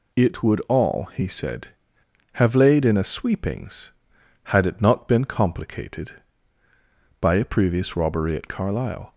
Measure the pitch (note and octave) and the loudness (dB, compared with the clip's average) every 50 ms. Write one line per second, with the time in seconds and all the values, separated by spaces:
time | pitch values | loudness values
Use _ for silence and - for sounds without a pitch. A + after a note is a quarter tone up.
0 | _ _ _ - B2 B2 - - - A2 G#2+ - - - B2+ C3+ A2 C#2+ G1+ - | _ _ _ 2 2 2 2 0 2 2 2 2 0 0 0 2 2 0 -2 -4
1 | - - - - G2 F#2 - - - C2+ A#1 - - - _ _ _ _ _ _ | -8 -8 -6 -6 -4 -4 -4 -6 -6 -6 -8 -8 -14 -18 _ _ _ _ _ _
2 | _ _ _ _ _ _ _ - B2 A2+ A#2 C3 C3+ C#3 D3 D3 C3+ A#2 G#2+ G2 | _ _ _ _ _ _ _ 0 0 2 6 6 6 6 6 6 4 4 2 2
3 | F#2 - - - - A#3+ A3 - - F2 B1+ G1+ - - - - - - _ _ | 0 -2 -6 -6 -2 -2 -2 -2 -4 -8 -8 -8 -12 -12 -12 -12 -14 -16 _ _
4 | _ _ _ _ _ _ _ _ _ - - G2 F#2 F2+ - - G#2 G#2 B2 - | _ _ _ _ _ _ _ _ _ 0 2 2 2 2 -2 2 2 2 2 2
5 | - - A#2+ A#2 C3+ - - - G#2+ F2 E2 - - - - - A#1 - - - | 2 0 2 2 2 -2 0 0 0 0 0 -6 -12 -10 -12 -12 -12 -10 -10 -12
6 | D#2+ - - - _ _ _ _ _ _ _ _ _ _ _ _ _ _ _ _ | -12 -12 -14 -20 _ _ _ _ _ _ _ _ _ _ _ _ _ _ _ _
7 | _ _ _ _ - E2+ F2 G2 A2+ - - A#2 G2 F2+ E2+ F2+ F2+ - - F2 | _ _ _ _ 0 2 2 2 0 0 0 2 2 2 2 -2 -4 -4 -4 -2
8 | E2 D#2+ D#2 E2 D#2+ D#2+ D#2+ - - _ - - F#2+ G2 G2+ A2+ C3 A2+ F2+ F#2 | -2 -2 -2 -2 -2 -2 -4 -4 -6 _ -8 -6 -6 -4 -4 -4 -6 -6 -8 -10
9 | F#2 - _ | -14 -18 _